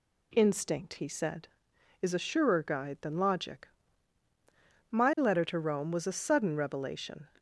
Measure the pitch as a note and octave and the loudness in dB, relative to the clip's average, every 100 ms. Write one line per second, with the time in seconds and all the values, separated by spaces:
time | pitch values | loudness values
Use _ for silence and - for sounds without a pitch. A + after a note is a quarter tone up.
0 | _ _ _ A#3 G#3+ F#3+ - C#3+ - - | _ _ _ 4 4 4 -2 -4 -6 -10
1 | D3+ - D#3 D#3+ - _ _ _ _ _ | -8 -4 -4 -6 -14 _ _ _ _ _
2 | F#3 F3 - D#4+ C#4+ E3+ D3 C#3+ C#3+ C#3 | -2 -2 -2 2 4 2 0 -6 -6 -8
3 | D#3 D#3+ G3 F3+ - C#3 - _ _ _ | -6 0 0 0 -4 -14 -20 _ _ _
4 | _ _ _ _ _ _ _ _ _ A3+ | _ _ _ _ _ _ _ _ _ 2
5 | B3+ D#4 B3 F3 E3 E3+ D#3 D3 D#3 E3+ | 4 4 4 4 2 -2 -2 -2 -2 -2
6 | F3+ F#3 - D4 G3+ D3+ C#3+ C#3 C3+ - | -4 -6 0 2 2 0 -2 -4 -6 -8
7 | - - D3 _ | -10 -14 -18 _